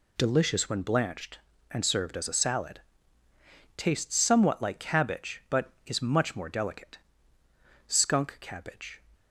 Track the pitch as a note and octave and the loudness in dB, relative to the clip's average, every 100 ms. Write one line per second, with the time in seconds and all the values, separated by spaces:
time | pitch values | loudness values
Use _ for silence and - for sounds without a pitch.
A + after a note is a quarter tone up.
0 | _ - A#2 C3+ E3 G2 - G#2 F2+ A#2+ | _ -2 2 2 2 -2 -2 -4 0 0
1 | G#2 E2 - - _ _ _ A#2+ - G#2 | 0 -6 -14 -18 _ _ _ -4 0 -2
2 | E2+ F2 E2 - B2+ B2 D#2+ - _ _ | -2 -6 -4 0 0 0 -6 -14 _ _
3 | _ _ _ _ - - - - F3 D3+ | _ _ _ _ -20 -20 -20 -4 -2 -2
4 | - - - A#3 F3+ - G#2+ - - D#3+ | -2 0 6 6 6 4 -4 -4 0 2
5 | B2+ - - - _ C3 B2+ _ - B2 | 2 -4 -8 -14 _ 0 0 _ -6 -4
6 | B2 D3+ D#3 G#2+ D#2+ A2 G#2 - - - | 2 2 2 -6 -6 -4 -4 -6 -18 -20
7 | _ _ _ _ _ _ - - _ - | _ _ _ _ _ _ -20 -20 _ 0
8 | - C#3 C#3+ - - F2+ - - - - | 2 2 0 -8 -12 -12 -12 -14 -16 -16
9 | _ _ _ | _ _ _